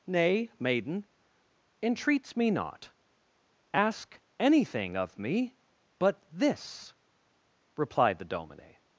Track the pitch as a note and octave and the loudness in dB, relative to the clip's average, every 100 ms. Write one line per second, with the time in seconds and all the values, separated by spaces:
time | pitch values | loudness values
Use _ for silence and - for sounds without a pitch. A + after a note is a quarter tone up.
0 | - F3+ E3+ G3+ A3+ _ B2+ B2 A2 F#3+ | 0 2 4 2 -2 _ 0 0 -2 -8
1 | G3+ _ _ _ _ _ _ _ A3+ B3 | -8 _ _ _ _ _ _ _ -4 -2
2 | - C#4+ - A#3 A#3 D#3+ D#2+ - - _ | 0 0 -2 -2 0 0 -2 -10 -20 _
3 | _ _ _ _ _ _ _ E3+ G#3+ G#3+ | _ _ _ _ _ _ _ 0 0 -2
4 | - - _ - B3 D#4 A3+ A#2+ F#2+ F#2 | -16 -20 _ 0 4 4 2 -4 -4 -4
5 | F#2 - G#2 G#3 B3 _ _ _ _ _ | -4 -4 -4 -2 -4 _ _ _ _ _
6 | F#3+ F#3+ _ E3 C#4+ - - - - _ | 0 0 _ -2 0 0 -10 -18 -20 _
7 | _ _ _ _ _ _ _ - D3 - | _ _ _ _ _ _ _ -4 -2 4
8 | A#2+ F2 F2+ F2+ D#2+ D2 - - _ | 4 2 -6 -6 -8 -18 -20 -20 _